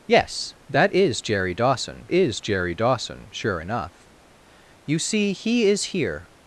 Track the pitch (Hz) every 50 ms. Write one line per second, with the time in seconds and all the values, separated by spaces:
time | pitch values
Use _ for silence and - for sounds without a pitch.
0 | _ - 233 - - - - - - - - _ - - 135 139 175 202 - 180
1 | 196 160 113 - - - 107 98 92 90 90 87 117 135 131 - - - 67 62
2 | 82 - - 180 190 135 101 - - - 101 95 90 90 85 82 110 123 131 117
3 | - - 67 64 - 107 - - - 113 95 82 80 90 117 117 82 - - -
4 | - - - - - - - _ - - - - - - - - - - 151 165
5 | - - - 214 208 202 185 - - 220 240 240 226 196 208 190 - - - 185
6 | 135 95 76 73 - - - - -